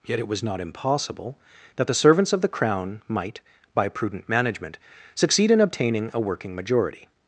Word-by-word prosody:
Yet - - -3
it - - -5
was 105 +1 -4
not 95 -5 -4
impossible 130 - -4 0.4
that - - -2
the - - 0
servants 195 +7 +6
of 195 - +2
the 200 - +1
Crown 100 - -3
might, 110 -1 -6 0.3
by - - +1
prudent 100 -3 -7
management, 115 -2 -1 0.3
succeed 215 +3 +4
in 225 -1 +7
obtaining 120 - 0
a 115 - -1
working 100 -2 -6
majority. 110 +7 -2
115 Hz, 175 wpm, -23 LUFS, 100-145 Hz, 0.4 s, in